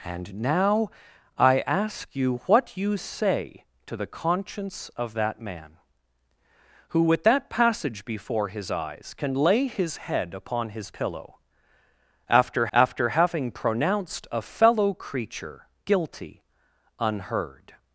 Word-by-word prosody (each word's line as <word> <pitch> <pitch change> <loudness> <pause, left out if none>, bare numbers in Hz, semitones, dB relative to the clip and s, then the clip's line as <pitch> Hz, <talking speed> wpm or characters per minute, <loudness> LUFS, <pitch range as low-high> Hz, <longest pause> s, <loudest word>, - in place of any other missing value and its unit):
"And 90 +2 -8
now 190 - +2 0.5
I 130 0 +6
ask 210 -4 -2
you 130 -2 0
what 225 +1 +4
you 205 +2 0
say - - -2 0.2
to - - -8
the - - -4
conscience 190 +3 -4
of 120 -2 -6
that 110 -1 -2
man 85 -8 -11 1.1
who, 165 - +3
with 165 0 +3
that 245 +6 +4
passage 175 - +1
before 105 -1 -3
his 100 -1 -8
eyes, - - -6
can 140 -2 -3
lay 190 - +4
his 185 - -3
head 85 - -3
upon 115 +4 -4
his 105 -1 -9
pillow - - -7 0.9
after 120 -1 +4
after 120 0 +4
having 160 -2 +2
pronounced 180 - -1
a 115 -1 -2
fellow 215 - +4
creature 130 - -8 0.2
guilty, 185 -6 -2 0.6
unheard?" 110 -5 -4
135 Hz, 125 wpm, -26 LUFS, -, 1.1 s, I